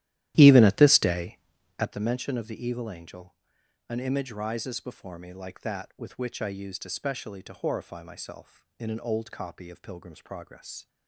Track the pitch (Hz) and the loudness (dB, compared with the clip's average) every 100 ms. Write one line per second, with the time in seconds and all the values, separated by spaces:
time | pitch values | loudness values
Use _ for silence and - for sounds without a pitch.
0 | _ _ _ - 143 131 107 - 147 - | _ _ _ 10 12 12 8 8 6 6
1 | 95 87 87 - _ _ _ - 107 - | 2 -2 -8 -12 _ _ _ -6 -6 -4
2 | 107 127 - 127 110 113 123 123 113 85 | -4 -4 -4 -6 -8 -8 -6 -6 -8 -12
3 | 85 90 90 _ _ _ _ _ - 120 | -14 -16 -18 _ _ _ _ _ -8 -6
4 | 127 139 131 104 107 117 131 120 127 - | -2 -4 -4 -6 -6 -4 -6 -8 -10 -12
5 | 95 85 90 92 95 - - 98 - - | -14 -12 -12 -12 -12 -8 -8 -8 -10 -14
6 | 117 - 123 - 104 98 98 95 92 - | -14 -8 -8 -6 -8 -6 -10 -10 -10 -8
7 | 143 131 - 98 - 95 160 113 - 87 | -8 -8 -10 -14 -14 -6 -4 -4 -8 -14
8 | 85 85 - 85 - _ _ _ 110 110 | -14 -14 -14 -14 -18 _ _ _ -6 -6
9 | 120 110 113 - 90 - 90 87 - 90 | -2 -4 -4 -10 -10 -10 -16 -14 -14 -14
10 | 87 78 - 92 85 - - - - _ | -14 -20 -14 -14 -14 -18 -18 -18 -20 _